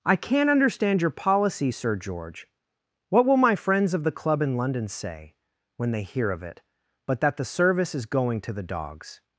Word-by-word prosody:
I 190 - +5
can't 280 +9 +1
understand 230 -9 +3
your 165 -1 +1
policy, 195 -7 +1
Sir 115 -2 -3
George. 85 -4 -10 0.6
What 240 +5 +5
will 270 0 +5
my 245 -5 +6
friends 195 -1 +1
of 170 -5 -1
the 160 - +1
club 155 -1 -1
in 135 -4 0
London 125 -3 -3
say, 80 -5 -10 0.4
when 120 0 -3
they 105 -2 -4
hear 110 +2 -3
of 90 -2 -6
it, 85 -1 -14 0.4
but 130 -3 -2
that 145 -1 +2
the 140 - -4
service 180 +2 +1
is 130 -6 -5
going 120 -3 -1
to 115 - -8
the 100 - -7
dogs?" 75 -4 -10
140 Hz, 200 wpm, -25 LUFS, -, 0.6 s, my